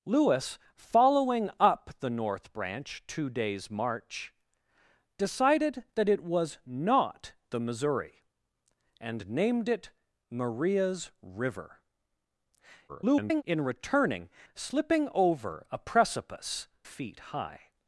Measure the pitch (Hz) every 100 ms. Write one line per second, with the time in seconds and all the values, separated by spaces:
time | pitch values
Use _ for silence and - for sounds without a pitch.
0 | - 269 277 131 - - _ _ - 226
1 | 254 285 262 240 202 - 190 - - -
2 | 131 117 110 98 - 107 92 107 139 -
3 | - - 139 120 107 98 92 104 120 117
4 | _ - - _ _ _ _ _ _ _
5 | _ - 196 - 269 311 302 247 - -
6 | 208 202 170 170 160 - - 127 175 -
7 | 120 - - _ _ 120 117 117 147 131
8 | 76 _ _ _ _ _ _ _ _ _
9 | 113 113 95 123 214 240 220 220 - _
10 | _ _ _ 120 123 113 170 196 190 185
11 | - _ 95 95 127 101 78 - _ _
12 | _ _ _ _ _ _ - - _ -
13 | 214 285 208 311 220 160 135 123 - 285
14 | 220 92 85 _ - - - 277 302 320
15 | 285 - 180 156 107 78 - 120 - 233
16 | 220 - - - - - - _ - -
17 | 117 - - 147 85 - _ _